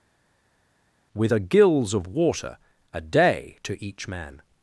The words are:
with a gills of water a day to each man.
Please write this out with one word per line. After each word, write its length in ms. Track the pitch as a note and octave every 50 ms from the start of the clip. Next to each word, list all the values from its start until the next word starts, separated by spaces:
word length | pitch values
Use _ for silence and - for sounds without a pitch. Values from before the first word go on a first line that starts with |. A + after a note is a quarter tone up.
| _ _ _ _ _ _ _ _ _ _ _ _ _ _ _ _ _ _ _ _ _ _ _
with 180 | G#2 A2+ G#2+
a 80 | A#2+ G#2+
gills 540 | F#2+ F2+ - G3+ G#3 F#3 D#3+ C#3 A#2+ F#2
of 140 | G#2 G#2 F2
water 500 | F#2+ F#2+ D3 E3+ D#3 A#2+ - - B1 - _ _ _ _ _ _ _
a 80 | - E2+
day 560 | D#2+ D#2+ - D3 F3 E3+ A2 C#2 B1 - - _
to 200 | - - G2+ -
each 240 | G#2+ G2+ F#2+ - -
man. 340 | - F#2 F2+ D#2+ C#2+ C2+ C#2+ _ _ _ _